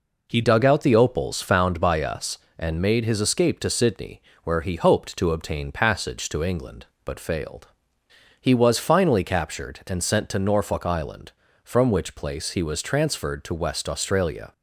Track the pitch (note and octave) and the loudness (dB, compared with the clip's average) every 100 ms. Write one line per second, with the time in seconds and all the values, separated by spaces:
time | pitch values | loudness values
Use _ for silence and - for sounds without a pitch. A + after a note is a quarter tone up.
0 | _ _ _ A#2+ A2+ A2 C3+ D3+ D3 A2 | _ _ _ 0 4 4 6 4 6 6
1 | B2 - B1+ - - F#2 F#2 E2+ F2+ D#2+ | 6 2 -4 -6 0 2 2 2 2 2
2 | C2 - - - _ - E2 D#2+ G2 A#2 | -2 -6 -8 -10 _ -8 -4 -2 0 0
3 | A2+ G#2+ G#2 - E3+ - F#2+ - A#2+ - | 0 -2 -2 0 0 0 -4 2 0 0
4 | G#1 - _ _ - E2 D#2 E2+ F#3 G2+ | -14 -14 _ _ -2 -2 -2 2 4 4
5 | - - F2 D#2+ - D2+ C#2+ - A2+ G2+ | 0 -2 -2 -2 -4 -6 -6 0 0 0
6 | - B1 - - F2+ F2 - A#1 - _ | -6 -8 -6 -4 -2 -4 -8 -16 -20 _
7 | - C#2 - D#2+ - - - _ _ _ | -10 -8 -6 -6 -6 -14 -20 _ _ _
8 | _ _ _ _ B2+ B2 A#2+ A2+ - E3+ | _ _ _ _ 2 6 6 4 2 4
9 | F3+ G#2+ - F2+ D#2 - C2 - - F2+ | 4 2 0 -2 -2 -8 -12 -14 -8 -6
10 | - G#2+ - G#2 G2 G#2 G2 E2+ F2+ E2+ | 0 -2 -2 -2 0 0 0 -4 -2 -4
11 | C2 - - _ _ _ - A#2+ B2+ F#2+ | -4 -12 -20 _ _ _ -2 2 4 2
12 | - - D2 C#2+ - G2+ D#2+ D2+ - C#3 | -2 -8 -8 -6 -4 -2 -2 -4 -2 0
13 | D#3 - D2+ C#2+ - E2+ D#2+ - - D#2+ | 0 -2 -6 -6 -8 -4 -4 -4 -6 -6
14 | - G2 F2 A1 G#1+ _ | -2 0 0 -4 -14 _